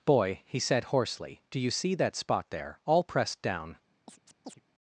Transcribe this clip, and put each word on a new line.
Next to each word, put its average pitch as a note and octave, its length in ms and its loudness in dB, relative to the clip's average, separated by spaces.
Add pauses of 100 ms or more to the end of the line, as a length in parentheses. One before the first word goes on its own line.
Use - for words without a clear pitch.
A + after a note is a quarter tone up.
"Boy," G2+ 400 4
he - 140 -4
said A#2+ 260 0
hoarsely, G#2 560 -2 (100)
"do C#3 80 -4
you B2 120 0
see F#3 240 -2
that C#3+ 200 0
spot - 340 -2
there, D2+ 360 -8
all E3+ 180 4
pressed - 380 -2
down?" E2 360 -4 (1120)